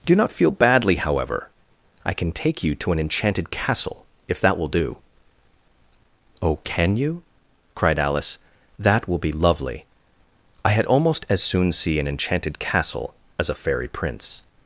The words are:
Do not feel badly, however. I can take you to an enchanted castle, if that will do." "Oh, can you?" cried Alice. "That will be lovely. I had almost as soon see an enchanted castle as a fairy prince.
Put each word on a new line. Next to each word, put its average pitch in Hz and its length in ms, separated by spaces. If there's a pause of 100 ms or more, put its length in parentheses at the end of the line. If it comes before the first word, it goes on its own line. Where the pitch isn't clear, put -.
Do 170 100
not 214 160
feel 160 200
badly, 120 440
however. 67 560 (520)
I - 100
can 85 180
take - 320
you 76 120
to - 160
an 80 80
enchanted 87 520
castle, - 540 (220)
if - 140
that 95 160
will 82 100
do." 78 300 (1400)
"Oh, 80 220
can 90 320
you?" 151 280 (520)
cried 80 240
Alice. 71 400 (400)
"That 104 280
will 87 120
be 78 120
lovely. 76 540 (800)
I - 40
had 107 160
almost 156 440
as 98 140
soon 90 280
see 78 280
an 71 80
enchanted 76 520
castle - 560 (220)
as - 120
a - 60
fairy 64 320
prince. - 560 (220)